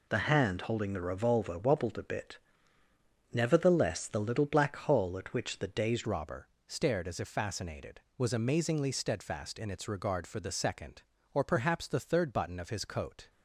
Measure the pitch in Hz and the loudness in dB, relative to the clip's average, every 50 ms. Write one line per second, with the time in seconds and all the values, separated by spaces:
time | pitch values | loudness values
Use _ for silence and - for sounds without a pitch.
0 | _ _ - 104 - - 151 151 131 101 90 90 - - 113 107 104 98 98 95 | _ _ -2 0 2 4 6 6 6 4 2 -2 -2 -2 -2 0 0 -2 -2 -2
1 | 87 90 92 92 113 120 120 113 98 - 87 85 104 131 151 - - 110 - - | -2 -2 -2 2 2 4 4 4 2 -2 -6 0 2 2 4 4 2 -2 -2 -6
2 | - - 95 98 - _ - - _ _ _ _ _ _ _ _ _ _ _ _ | -6 -6 -6 -6 -6 _ -20 -20 _ _ _ _ _ _ _ _ _ _ _ _
3 | _ _ _ _ _ _ - 123 117 120 170 160 165 180 180 160 120 85 87 - | _ _ _ _ _ _ 0 0 4 6 4 6 6 6 6 6 4 2 0 -4
4 | - - - 110 107 110 120 147 147 147 - 151 143 139 - - - - 147 117 | -8 -4 -2 -2 -2 0 2 2 2 4 4 4 4 4 -2 -6 2 4 4 4
5 | 95 90 90 95 - - - 123 117 - - - 101 92 - - 107 110 120 110 | 4 2 -2 -6 -8 -4 -4 -4 -4 -4 -6 -6 -6 -4 -2 0 0 2 0 0
6 | - 113 101 80 76 - 64 65 - _ _ _ _ _ - - - 147 113 92 | 0 -2 -2 -2 -4 -6 -10 -12 -12 _ _ _ _ _ -4 0 2 2 2 0
7 | 85 90 87 - 107 - - - 107 101 - - 98 82 76 73 69 - - - | -2 -4 -6 -6 -8 -4 -4 -4 -4 -2 -4 -6 -6 -8 -8 -10 -14 -16 -18 -20
8 | _ _ _ - 127 110 120 113 113 123 147 170 160 - 160 151 139 139 127 - | _ _ _ -2 -2 0 0 0 2 2 2 2 2 0 0 0 0 -2 -2 -2
9 | - - 117 98 - - 92 71 69 - - - 110 104 95 - - - 104 92 | -2 -2 -2 -4 -4 -8 -6 -6 -6 -10 -10 -8 -6 -6 -6 -6 -4 -6 -6 -2
10 | - 104 92 90 85 - - 110 87 95 - - - 104 87 - 82 65 - - | -2 0 -2 -2 -4 -6 -10 -8 -6 -6 -4 -2 -2 -2 -2 -4 -14 -16 -16 -20
11 | _ _ _ _ _ _ _ 143 135 - 180 143 113 170 170 - - - - 127 | _ _ _ _ _ _ _ -2 0 2 0 0 2 0 -2 -2 -4 -4 -4 -4
12 | - - - 170 175 139 - 110 85 82 90 90 87 - 113 95 - - - - | -2 0 0 0 0 0 0 -2 -2 -2 -6 -8 -6 -6 -6 -6 -6 -6 -4 -6
13 | 87 - - - - - _ _ | -6 -6 -10 -16 -20 -20 _ _